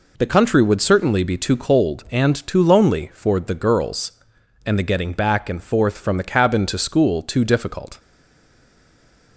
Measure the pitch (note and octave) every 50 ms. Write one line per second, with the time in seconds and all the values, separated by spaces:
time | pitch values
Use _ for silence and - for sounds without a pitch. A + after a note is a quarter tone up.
0 | _ _ _ - B2 A#2+ - F#3+ A#3 A#3 - C#3+ A2+ G#2 G#2 G2+ - - G3 G3+
1 | F#3+ C#3 G#2 F#2+ F2+ F2 F2+ F2+ - - C3+ A#2+ - - C#3 C3 G2+ D#2+ C#2+ -
2 | - - A#2 B2 C3+ C#3+ D3 - - - - F#3 F3+ E3 F#3 G#3 A3 D3+ F2+ D#2
3 | D2+ - - - - A2 G2+ F#2 E2+ - F#2 E2 F#2+ A2 A#2 G2 C#2+ G#1+ G1+ -
4 | - - _ _ _ _ _ _ _ _ _ _ _ A2+ G#2+ G2 F#2 F2+ G2 F2+
5 | F2 F2 E2+ - G#2 G#2+ G#2+ G2+ - - F2+ E2+ - - A#2 A2 G#2+ G#2 G2 -
6 | - - F#2+ F#2 F#2 - - C3 B2 B2 A#2 A2 G2 - - F#2 - - - D#3+
7 | D#3+ A2+ E2+ C#3+ - - - C3 A#2 A2 A#2+ A#2 - - - - - - - -
8 | _ _ _ _ _ _ _ _ _ _ _ _ _ _ _ _ _ _ _ _
9 | _ _ _ _ _ _ _